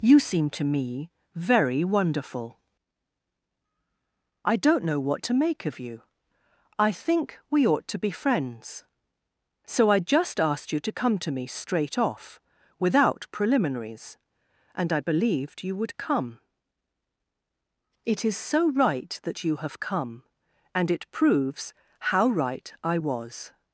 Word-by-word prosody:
You 270 +6 +11
seem 170 - +2
to - - -3
me 145 +2 -2 0.2
very 165 - +3
wonderful. 155 - -1 1.9
I 215 - +3
don't 300 +7 +4
know 155 -3 0
what 140 +1 -2
to 250 +2 +3
make 310 - 0
of 150 - -5
you. 120 -3 -10 0.8
I 210 0 +5
think 330 - -1
we 290 -5 +5
ought 155 - +1
to - - -4
be 210 - 0
friends; 145 - -3 0.8
so 220 -3 +4
I 200 - +6
just 300 - +1
asked 150 -2 0
you 150 - +1
to 215 +8 -6
come 240 -5 +2
to 170 - -4
me 130 -2 -4
straight 150 - -3
off, 235 - -3 0.4
without 205 +10 +3
preliminaries, 145 - -1 0.6
and 175 -2 -2
I 155 -2 +2
believed 160 - -1
you 190 +1 -4
would 225 +3 -5
come. 120 -3 -2 1.6
It 225 0 -1
is 220 -2 +1
so 310 +9 +2
right 255 - +1
that 170 - -6
you 155 -2 0
have 155 -1 -8
come, 130 - -4 0.5
and 180 -1 +1
it 175 - -1
proves 140 - +1 0.3
how 235 - +4
right 130 - -2
I 170 +1 0
was." 125 -7 -5
170 Hz, 140 wpm, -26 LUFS, 140-225 Hz, 1.9 s, You